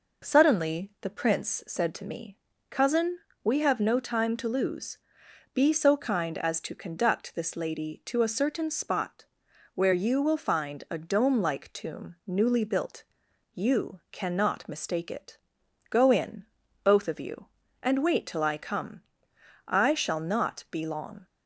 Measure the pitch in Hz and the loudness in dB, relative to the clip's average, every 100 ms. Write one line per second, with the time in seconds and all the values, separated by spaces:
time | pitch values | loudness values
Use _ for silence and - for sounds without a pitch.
0 | _ _ - 285 311 196 160 160 196 _ | _ _ 4 6 6 4 0 -4 -8 _
1 | 190 - 240 156 - - - - 170 - | -10 -2 0 0 -2 -8 -8 -2 -2 -2
2 | 185 156 - - _ _ _ - 277 320 | -8 -8 -10 -18 _ _ _ 0 2 2
3 | 349 349 _ _ - 285 302 226 208 247 | 0 -4 _ _ 0 2 2 2 2 0
4 | - 233 226 233 233 254 190 80 - - | 0 -2 0 -2 -2 -2 -2 -4 -12 -14
5 | _ _ - - _ - 285 311 285 285 | _ _ -20 -20 _ 2 2 4 4 2
6 | - 185 165 160 165 165 - - 175 165 | 0 -2 -2 -2 -2 -4 -8 -10 -8 0
7 | 233 - - - 165 180 160 156 156 - | 0 0 -4 -6 -6 -4 -6 -4 -6 -8
8 | - 240 226 - 294 311 320 - - 180 | -4 0 0 0 -2 0 -4 -4 -2 -2
9 | - _ - _ _ _ - - 190 180 | -4 _ -20 _ _ _ -14 0 2 4
10 | 208 269 294 311 - 165 147 147 - 165 | 2 2 2 0 0 0 -2 -10 -8 -8
11 | 165 202 262 254 175 139 - - 160 - | 0 2 4 4 2 -2 -8 -10 -8 -8
12 | 170 170 - 185 240 240 220 190 - - | -12 -12 -4 2 2 2 2 -2 -2 -10
13 | _ _ _ _ _ - 214 254 123 185 | _ _ _ _ _ -2 2 2 0 -10
14 | _ - 180 180 208 - - 147 - 170 | _ -6 -2 0 0 -2 -10 -10 -4 -4
15 | 170 - - - _ _ _ _ _ 226 | -4 -12 -12 -20 _ _ _ _ _ 4
16 | 262 208 - - - _ _ _ 196 202 | 6 6 0 -10 -18 _ _ _ 4 4
17 | 202 151 139 - - _ _ _ - 269 | 2 -6 -8 -10 -16 _ _ _ -2 0
18 | 320 302 - 165 151 151 - 196 143 - | 2 0 -2 -2 -2 -2 -6 -6 -6 -14
19 | _ _ _ _ - - - 190 240 311 | _ _ _ _ -20 -20 -2 2 2 2
20 | - 160 160 220 180 - - 165 160 156 | -2 -2 0 0 -2 -4 -8 -6 -4 -6
21 | - 175 185 _ | -8 -14 -20 _